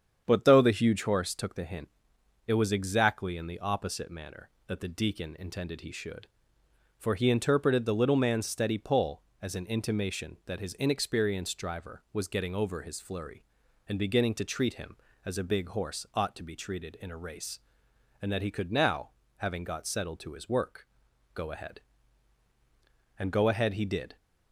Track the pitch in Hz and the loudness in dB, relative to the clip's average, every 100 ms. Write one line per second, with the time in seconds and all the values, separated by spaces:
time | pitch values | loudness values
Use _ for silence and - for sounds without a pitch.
0 | _ _ - 117 - 135 123 101 117 104 | _ _ 2 6 10 10 10 6 4 4
1 | - 101 90 - 98 - 85 90 - _ | 2 0 0 -4 -6 -6 -8 -8 -12 _
2 | _ _ _ _ - 113 104 104 95 101 | _ _ _ _ 0 2 4 2 2 4
3 | 107 - 92 87 85 87 101 101 92 - | 4 4 -6 -6 -8 -4 -2 -2 -4 -6
4 | - 85 76 - - _ - 95 92 82 | -8 -12 -14 -16 -20 _ -10 -6 -6 -2
5 | 110 92 82 73 92 90 87 82 82 - | -2 -2 -10 -10 -10 -8 -8 -8 -10 -12
6 | 80 - - _ _ _ _ _ _ _ | -12 -12 -16 _ _ _ _ _ _ _
7 | 110 98 123 117 - 143 143 127 113 107 | -2 2 4 4 2 2 4 2 2 2
8 | 127 139 123 113 - - 110 110 - 135 | 4 4 4 0 -2 -2 -2 -2 2 2
9 | 80 - _ _ 95 92 90 113 113 107 | 2 -6 _ _ -6 -6 -2 -2 0 0
10 | 98 - 78 - - 90 95 - 139 139 | -2 -4 -10 -14 -10 -8 -8 -2 -2 0
11 | - 120 107 95 87 - 92 85 - - | 0 2 2 0 -4 -6 -6 -8 -10 -20
12 | _ 104 92 101 90 95 104 85 82 - | _ -6 -2 -2 -2 -2 -2 -4 -8 -12
13 | - 92 73 52 _ _ _ _ - 101 | -8 -8 -8 -14 _ _ _ _ -6 -2
14 | 101 120 117 107 98 - 123 - - - | 2 4 2 0 -6 -2 -2 -2 -16 -18
15 | _ _ - 95 90 101 87 104 80 - | _ _ -8 -6 -2 -2 -2 -4 -4 -6
16 | - - 101 - 85 80 - 92 82 - | -6 -2 -2 -4 -14 -12 -8 -8 -8 -12
17 | 95 82 85 76 - - _ _ _ _ | -12 -10 -12 -10 -12 -12 _ _ _ _
18 | _ _ 101 98 101 - 90 120 151 73 | _ _ -4 -2 -2 -4 -2 2 2 0
19 | - _ _ _ 101 87 87 82 - 110 | -8 _ _ _ -6 -4 -6 -6 -4 -4
20 | 85 82 - 71 - 123 - - _ _ | -6 -8 -12 -14 -2 -2 -2 -10 _ _
21 | _ _ _ - 78 76 - - _ _ | _ _ _ -10 -8 -8 -12 -16 _ _
22 | _ _ _ _ _ _ _ _ _ _ | _ _ _ _ _ _ _ _ _ _
23 | _ - 98 104 110 104 113 98 101 92 | _ -6 0 4 4 4 0 0 -2 -2
24 | 64 - _ _ _ | -6 -18 _ _ _